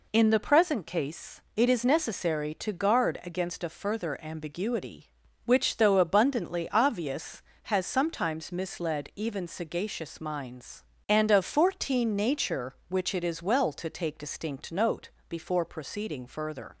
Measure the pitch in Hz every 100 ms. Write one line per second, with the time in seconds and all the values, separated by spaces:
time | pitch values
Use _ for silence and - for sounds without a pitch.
0 | _ 220 220 214 - 294 359 254 - 180
1 | 143 - - - _ - 240 240 247 320
2 | - 190 175 156 151 156 - 175 196 240
3 | 214 139 180 170 175 - 165 - 202 220
4 | 165 139 156 160 147 151 208 233 131 73
5 | _ _ _ _ - 254 - - 214 196
6 | 165 196 262 262 175 175 165 208 277 196
7 | 151 139 - - _ _ - 202 185 262
8 | 311 - 175 156 - 175 190 - 170 151
9 | 143 - 220 202 175 - 160 175 208 -
10 | 156 - 156 147 127 127 - - _ _
11 | - 214 214 202 180 - 370 - - 254
12 | 233 202 214 285 - 147 127 - _ 185
13 | 180 185 170 165 175 254 233 - 160 -
14 | 165 - 147 - 160 135 - 170 220 131
15 | - _ _ 165 - 180 160 - 143 208
16 | 208 135 123 - 156 147 117 -